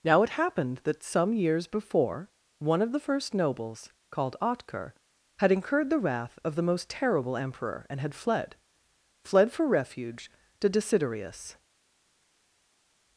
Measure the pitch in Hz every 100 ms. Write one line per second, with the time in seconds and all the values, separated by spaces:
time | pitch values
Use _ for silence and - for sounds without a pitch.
0 | 160 160 233 - 349 - 127 127 151 151
1 | - 175 180 226 165 160 170 214 - 185
2 | 117 113 190 _ _ _ 151 165 226 277
3 | - 277 - 202 156 123 113 113 - _
4 | _ - 131 - 233 240 - 101 131 -
5 | _ _ _ - 190 190 - 285 277 311
6 | 180 120 120 - 165 151 175 175 - -
7 | 262 170 123 123 131 - 113 - - 139
8 | 143 - - 208 - - _ _ _ _
9 | _ _ - 190 220 - 311 170 127 -
10 | 117 117 - _ _ _ 202 208 - 208
11 | 139 110 90 - - - _ _ _ _
12 | _ _ _ _ _ _ _ _ _ _
13 | _